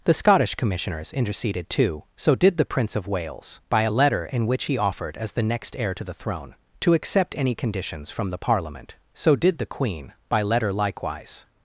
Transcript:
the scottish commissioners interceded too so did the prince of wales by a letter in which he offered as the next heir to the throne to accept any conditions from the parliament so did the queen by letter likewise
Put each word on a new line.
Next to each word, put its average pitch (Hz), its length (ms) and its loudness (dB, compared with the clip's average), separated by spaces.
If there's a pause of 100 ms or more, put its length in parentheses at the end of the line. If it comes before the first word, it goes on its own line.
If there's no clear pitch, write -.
the 165 100 6
scottish 170 400 4
commissioners 87 580 -2
interceded 101 560 -2
too 87 360 0 (100)
so - 180 4
did 175 240 4
the 143 80 2
prince - 300 -2
of 95 120 -4
wales 82 640 -6
by 110 140 4
a 110 80 2
letter 113 340 2
in 117 220 0
which 127 180 0
he 131 140 0
offered 95 400 -2
as - 160 -6
the 113 100 0
next 113 340 -2
heir 101 160 -2
to 104 100 -8
the 90 100 -8
throne 80 400 -6 (280)
to 170 120 6
accept - 440 2
any 131 180 0
conditions 92 560 -4
from 101 180 -4
the 90 80 -6
parliament 85 580 -2 (180)
so 147 240 4
did 170 200 2
the - 80 -4
queen 82 460 -4 (160)
by 110 140 2
letter 107 320 0
likewise 90 720 -4 (180)